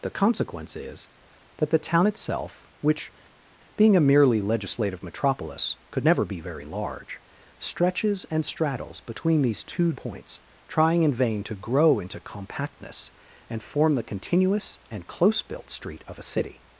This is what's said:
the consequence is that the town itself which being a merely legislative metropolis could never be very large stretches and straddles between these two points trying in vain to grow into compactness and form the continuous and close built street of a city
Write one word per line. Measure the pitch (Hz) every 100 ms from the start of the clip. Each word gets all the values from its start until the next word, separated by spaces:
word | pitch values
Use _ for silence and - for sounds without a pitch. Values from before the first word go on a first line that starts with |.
the | -
consequence | - 208 - - 82 80
is | 78 67 67 - _ - _ _ -
that | 151
the | 160
town | - 170 196
itself | 214 - 67 73 - - _
which | 147 151 - - - _ _ _ - -
being | 214 190
a | 139
merely | 143 139 113
legislative | 101 110 - - 104 90
metropolis | 87 - 139 135 85 69 - - _
could | -
never | 139 165 95
be | 90
very | 85 78 73
large | 95 104 67 - - _ - - _
stretches | - - 175 - 214 202 -
and | 156
straddles | 151 - 151 131 71 -
between | - 113 165 160
these | 131 107
two | - - 170 143
points | 123 95 - - _ - -
trying | - 160 170
in | 156
vain | 123 120 107
to | 101 101
grow | 104 131 160 120
into | 90 -
compactness | - 104 95 - 143 _ - - - - - - -
and | 113
form | - 147 156
the | 135
continuous | - 98 - 180 185 208 - - _
and | 107 -
close | - 185 214
built | - 76 -
street | - - 78 -
of | -
a | -
city | 143 117 - -